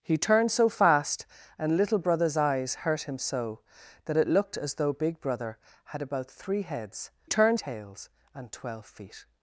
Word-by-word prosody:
He 160 - +1
turned 220 +7 +4
so 230 +1 +5
fast 150 -9 +4 0.3
and 155 +1 +1
Little 205 +2 +2
Brother's 170 -3 +1
eyes 135 -4 +1
hurt 155 -2 -2
him 140 -3 -7
so 120 -4 -4 0.4
that 155 - -2
it 155 - +4
looked 200 0 +1
as 145 -1 -4
though 145 -2 0
Big 160 +3 -3
Brother 120 -5 -5 0.3
had 150 - -9
about 135 -2 -5
three 200 +6 -4
heads, 115 - -8
turned 220 +1 +4
tails, 105 - -8 0.3
and 125 -6 -13
twelve 115 -4 -9
feet. 100 -3 -17
150 Hz, 170 wpm, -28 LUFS, 130-175 Hz, 0.4 s, so